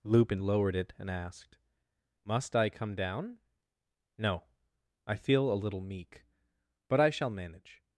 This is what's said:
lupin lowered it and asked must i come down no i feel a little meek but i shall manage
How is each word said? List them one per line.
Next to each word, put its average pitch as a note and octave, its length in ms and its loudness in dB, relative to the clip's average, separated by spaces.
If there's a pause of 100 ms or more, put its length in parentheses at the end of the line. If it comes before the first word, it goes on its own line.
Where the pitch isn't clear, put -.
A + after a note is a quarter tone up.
lupin G#2+ 380 4
lowered G2 360 2
it F#2 220 -4
and G2 120 -10
asked F2+ 480 -10 (680)
must A2+ 320 -4
i A2 140 4
come G#2 260 -6
down A#2 440 -6 (800)
no G2 280 -2 (600)
i A2 100 -4
feel C3+ 360 2
a G#2 40 2
little G2+ 260 -4
meek F#2+ 440 -12 (640)
but C3 140 4
i D3+ 80 6
shall D3 200 -2
manage F2+ 540 -12 (140)